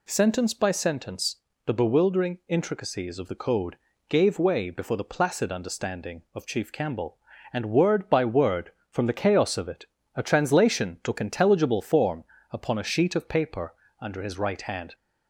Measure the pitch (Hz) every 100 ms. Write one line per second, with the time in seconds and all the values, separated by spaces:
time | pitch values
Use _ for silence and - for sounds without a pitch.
0 | - - 208 214 226 - 202 185 175 139
1 | - 95 - - _ _ - 117 120 135
2 | 185 185 180 180 - 170 - 151 - -
3 | 90 87 90 95 - 117 87 - _ _
4 | _ 151 196 - 180 151 90 87 - 104
5 | - - 175 - 98 90 90 - 95 90
6 | 87 82 _ 110 - 123 107 - 151 113
7 | 82 _ _ - - 123 107 117 190 214
8 | - 131 123 123 127 87 - _ _ -
9 | 120 - 202 202 113 - 90 90 - _
10 | _ - - 151 147 147 226 - 101 87
11 | - - 104 - 196 190 151 107 - 156
12 | 104 80 - - _ 117 - 110 101 -
13 | 180 175 - 160 151 98 82 _ _ _
14 | 110 95 101 92 98 92 - 92 85 -
15 | _ _